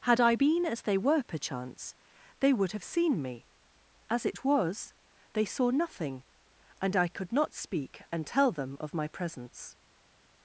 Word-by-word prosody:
Had 240 0 +6
I 235 -1 +7
been 305 +8 +4
as 235 -8 -2
they 200 -2 +2
were 285 +8 +3
perchance 125 - -6 0.4
they 275 0 +6
would 195 -7 +2
have 210 -3 -6
seen 340 - +2
me, 125 -3 -8 0.6
as 235 +1 0
it - - -3
was 250 -10 +1 0.4
they 215 -1 +1
saw 245 +4 +1
nothing 170 - -2 0.6
and 195 +1 +1
I 180 -1 +5
could 185 +3 -8
not 300 +4 +2
speak 140 -4 -5
and 160 -3 -3
tell 275 0 +4
them 135 -3 -6
of 155 -1 -8
my 155 -3 -1
presence. 155 -7 -8
200 Hz, 165 wpm, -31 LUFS, -, 0.6 s, I